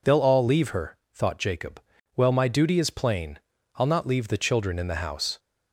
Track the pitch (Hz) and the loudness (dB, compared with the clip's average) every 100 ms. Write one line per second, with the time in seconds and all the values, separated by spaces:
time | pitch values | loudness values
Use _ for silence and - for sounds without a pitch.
0 | - 147 131 131 117 151 135 92 76 - | 4 4 4 4 4 2 0 -4 -6 -14
1 | _ - 98 - 104 87 - - _ _ | _ -4 -4 -2 -4 -4 -10 -14 _ _
2 | _ - 127 127 131 127 160 175 151 - | _ 0 2 4 2 2 2 2 -2 -2
3 | 127 98 78 76 _ _ _ - 131 165 | -2 -2 -6 -12 _ _ _ -4 0 0
4 | 120 127 110 104 - 120 101 87 87 82 | 0 -4 -2 -4 0 0 -2 -4 -4 -4
5 | 82 71 - - _ _ _ | -6 -6 -8 -10 _ _ _